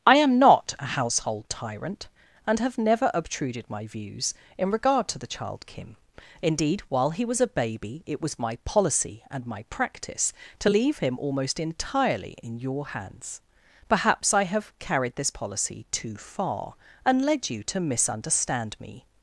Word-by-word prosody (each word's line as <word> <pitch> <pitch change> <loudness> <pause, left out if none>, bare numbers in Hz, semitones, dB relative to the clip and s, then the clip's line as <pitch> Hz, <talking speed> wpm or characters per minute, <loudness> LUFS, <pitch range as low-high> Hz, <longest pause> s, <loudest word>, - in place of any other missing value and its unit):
I - - +12
am 275 -4 +6
not 270 - +8
a 140 - -7
household 115 -3 -1
tyrant, 115 - -7 0.4
and 220 +1 +3
have 255 +2 -2
never 230 +2 +3
obtruded 135 -8 -4
my 105 +1 -8
views 110 +2 -4 0.2
in 185 +1 0
regard 250 +2 +3
to - - -3
the - - -11
child; - - -8
kim - - -15 0.5
indeed, 160 +2 +1
while 130 +2 +2
he 175 +9 -2
was 245 +1 0
a 250 - +6
baby, 115 - -5
it 150 -3 -5
was 155 -5 -5
my 115 -1 -3
policy 155 - +2
and 135 -3 -8
my 110 -3 -9
practice - - -2 0.2
to 205 - +3
leave 225 +9 +4
him 125 -2 -1
almost 135 -1 -2
entirely 190 - -1
in 115 -1 -9
your 135 +3 -5
hands. - - -9 0.5
Perhaps - - +4
I 200 0 +6
have 210 +3 -4
carried 125 -3 -1
this 140 -1 +1
policy - - -3
too 110 -3 -3
far, - - -6 0.3
and 260 +1 +5
led 300 -2 +1
you 110 -4 -6
to 190 - -2
misunderstand 120 - +1
me. - - -16
145 Hz, 165 wpm, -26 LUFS, -, 0.5 s, I